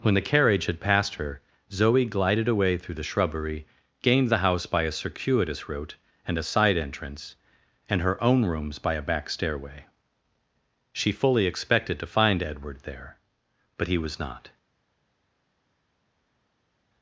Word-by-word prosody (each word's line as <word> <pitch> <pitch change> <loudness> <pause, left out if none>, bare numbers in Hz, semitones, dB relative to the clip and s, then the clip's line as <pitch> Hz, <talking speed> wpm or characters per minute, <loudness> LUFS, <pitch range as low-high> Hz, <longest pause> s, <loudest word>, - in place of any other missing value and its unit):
When 105 -3 +3
the 100 - 0
carriage 110 - +5
had 85 - -3
passed 100 0 +2
her, 75 -1 -7 0.3
Zoe 110 +6 +4
glided 105 0 +1
away 100 -6 +2
through 90 -1 -10
the 80 - -7
shrubbery, 80 -4 -3 0.3
gained 130 0 +4
the 115 -2 +3
house 90 -1 +1
by 85 - 0
a 80 - -1
circuitous 75 - -2
route 75 0 -8 0.3
and 85 - -2
a 80 - -2
side 100 +3 +3
entrance, 70 -1 -8 0.5
and 100 -4 0
her 90 +3 -1
own 125 0 +5
rooms 75 -5 -4
by 80 - -1
a 75 - -4
back 70 - -3
stairway. 70 -2 -5 1.1
She 105 - 0
fully 110 +1 +2
expected 90 - 0
to - - -7
find 110 -5 +3
Edward 75 -3 -8
there, - - -13 0.6
but - - -2
he 90 0 +1
was 80 -2 -6
not. - - -10
90 Hz, 150 wpm, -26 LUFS, 75-105 Hz, 1.1 s, carriage